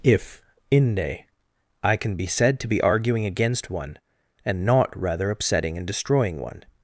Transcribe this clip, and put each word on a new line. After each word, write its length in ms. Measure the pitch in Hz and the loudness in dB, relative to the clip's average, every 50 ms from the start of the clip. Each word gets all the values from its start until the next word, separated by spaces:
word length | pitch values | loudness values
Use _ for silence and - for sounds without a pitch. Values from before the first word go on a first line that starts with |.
| - | 6
if, 380 | 147 110 - - - - - _ _ _ _ _ _ | 6 4 4 2 -8 -18 -20 _ _ _ _ _ _
inde, 500 | 143 143 139 120 110 95 82 71 - - - _ _ _ _ _ _ _ _ _ _ _ | 4 4 4 2 0 -2 -2 -4 -6 -8 -14 _ _ _ _ _ _ _ _ _ _ _
I 140 | - 98 107 | 0 0 0
can 200 | 104 - 110 98 | 0 -2 -4 -4
be 100 | 85 92 | -4 -4
said 340 | 92 - - 120 127 139 - | -4 0 2 2 2 2 0
to 80 | - | -2
be 140 | 110 113 - | -2 0 2
arguing 440 | - 95 92 110 113 120 117 113 107 | 4 2 2 2 0 0 -2 0 -2
against 440 | 101 90 - 113 117 123 - - - | -4 -2 0 0 0 0 -4 -6 -8
one, 280 | 92 85 71 71 76 - _ _ _ _ _ _ _ _ _ | -8 -8 -8 -10 -12 -16 _ _ _ _ _ _ _ _ _
and 200 | 120 95 90 92 | -4 -4 0 2
not 320 | 110 127 131 - - - 98 | 4 4 4 4 2 -2 -4
rather 300 | 92 90 82 85 98 101 | -2 -2 -2 -2 -2 -2
upsetting 480 | 107 - - - - 82 82 82 80 | -2 -2 -2 0 0 0 0 -2 -6
and 80 | 87 90 | -6 -6
destroying 520 | 87 98 - - - 139 139 120 95 82 | -6 -6 -6 -2 0 2 2 2 0 -2
one. 260 | 71 60 62 - - - - _ _ | -6 -8 -10 -12 -14 -20 -20 _ _